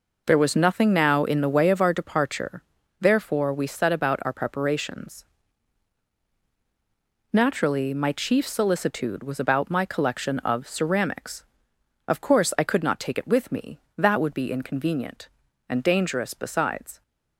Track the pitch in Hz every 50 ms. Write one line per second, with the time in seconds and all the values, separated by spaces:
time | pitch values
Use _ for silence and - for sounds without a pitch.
0 | _ _ _ _ _ - 165 147 151 143 - 156 160 180 - - 220 214 196 170
1 | 156 147 143 143 147 - 147 147 143 143 139 147 156 180 196 185 185 180 170 180
2 | 170 - - 160 143 - - - - - - - _ _ _ _ _ _ _ _
3 | - 190 214 220 - - 160 147 143 139 139 143 139 135 - - 175 165 170 160
4 | 151 135 139 - - 131 - - 123 120 - 139 139 143 151 147 - - - -
5 | - - - - _ _ _ _ _ _ _ _ _ _ _ _ _ _ _ _
6 | _ _ _ _ _ _ _ _ _ _ _ _ _ _ _ _ _ _ _ _
7 | _ _ _ _ _ _ - 214 233 269 - - - 147 143 139 135 135 139 139
8 | 147 147 143 - - - 247 269 - - - - 214 196 180 - - 151 - -
9 | 127 117 98 - - 139 139 - 131 135 135 139 143 - 175 180 190 - - -
10 | 147 127 120 - - 139 139 - - - 120 120 131 - - - 156 156 185 202
11 | 196 143 - - _ - - - _ _ _ _ _ _ _ _ _ _ _ _
12 | _ - - - - - 285 233 170 - - - 156 - - 190 160 139 98 -
13 | - - 127 - - - 214 262 - - 139 - - - - _ _ _ _ -
14 | - 208 208 165 156 151 - - 131 110 127 131 127 - - 135 131 165 165 135
15 | 117 - - _ - _ _ _ _ _ _ _ _ - 127 123 127 175 175 190
16 | 185 160 - 127 113 - - _ - - - - 170 107 53 - - - - _
17 | _ _ _ _ _ _ _